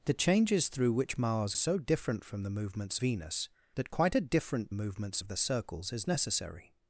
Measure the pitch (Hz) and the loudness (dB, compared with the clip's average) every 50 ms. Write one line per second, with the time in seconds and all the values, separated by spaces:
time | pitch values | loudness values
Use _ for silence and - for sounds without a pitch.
0 | _ - 143 - - 170 185 214 226 208 214 180 - - - 135 123 120 113 120 | _ 0 0 2 4 6 6 6 6 6 4 2 2 0 0 2 4 4 4 2
1 | 131 - - 135 123 117 113 110 104 101 - - - 160 185 196 123 - - - | 0 0 0 0 2 2 2 2 0 0 -2 -2 0 0 0 0 2 2 0 2
2 | - - 117 98 - - - 101 98 98 101 104 107 101 95 107 101 95 - - | 2 -2 -2 -2 -4 -8 -6 -6 -4 -4 -2 -2 -4 -4 -4 -6 -6 -4 -4 0
3 | 127 127 120 95 80 80 - - - - _ _ _ _ _ - 127 - - - | 0 0 0 -2 -4 -6 -6 -8 -8 -8 _ _ _ _ _ -6 -6 -4 0 2
4 | 160 180 - 269 175 123 - 160 - - - 120 104 - 101 101 107 104 95 98 | 2 4 4 2 2 4 2 0 2 0 -2 -2 -2 -4 -4 -4 -4 -4 -4 -4
5 | 107 101 92 - - 101 98 - - - 131 120 107 - - 92 95 - 120 117 | -6 -4 -6 -8 -8 -6 -4 -4 -2 0 -2 -2 -2 -4 -10 -8 -8 -6 -6 -4
6 | 101 - 180 - - - - - 90 82 82 87 - _ _ _ _ | -2 -2 0 0 0 -2 -2 -4 -4 -6 -10 -12 -16 _ _ _ _